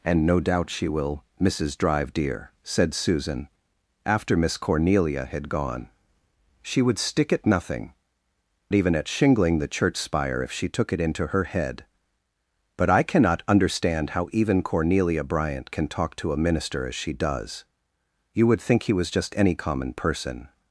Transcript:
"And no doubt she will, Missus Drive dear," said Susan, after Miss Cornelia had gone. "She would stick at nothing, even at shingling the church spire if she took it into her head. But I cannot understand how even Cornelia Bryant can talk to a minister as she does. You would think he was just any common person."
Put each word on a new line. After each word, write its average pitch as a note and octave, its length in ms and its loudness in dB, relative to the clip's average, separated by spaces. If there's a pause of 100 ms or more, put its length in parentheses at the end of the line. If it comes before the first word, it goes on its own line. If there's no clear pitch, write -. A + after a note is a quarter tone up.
"And E2+ 220 2
no F2 140 4
doubt F2 300 0
she - 180 -6
will, D2 360 -4 (160)
Missus E2 360 0
Drive D2 380 0
dear," C#2 380 -4 (120)
said E2+ 300 0
Susan, D2 560 -2 (560)
after G#2 300 0
Miss E2 220 2
Cornelia E2 680 2
had D2 220 -8
gone. B1+ 420 -6 (760)
"She - 180 -2
would A#2+ 160 2
stick - 340 -2
at - 140 -2
nothing, E2+ 480 0 (800)
even F2+ 220 4
at D2+ 140 -2
shingling G2+ 500 4
the D2 80 -2
church - 300 -2
spire C2+ 460 -4
if B1+ 80 -8
she - 160 -6
took - 260 -2
it E2+ 80 -4
into D#2+ 260 -2
her F#2+ 180 0
head. C#2 400 -4 (920)
But F2+ 120 2
I G2+ 140 6
cannot G2+ 460 4
understand E2+ 600 2
how F2 220 -2
even G2+ 300 2
Cornelia E2+ 640 2
Bryant D2 460 -2
can D2+ 180 -2
talk - 280 -4
to D#2 160 -4
a D2 60 -2
minister D#2 480 0
as B1 80 -8
she - 180 -6
does. C2+ 520 -6 (680)
You A2+ 140 4
would A2+ 140 4
think A#2 240 2
he A2+ 80 0
was F2+ 180 0
just - 260 -2
any F#2+ 180 4
common C2+ 380 -4
person." C2 560 -4 (220)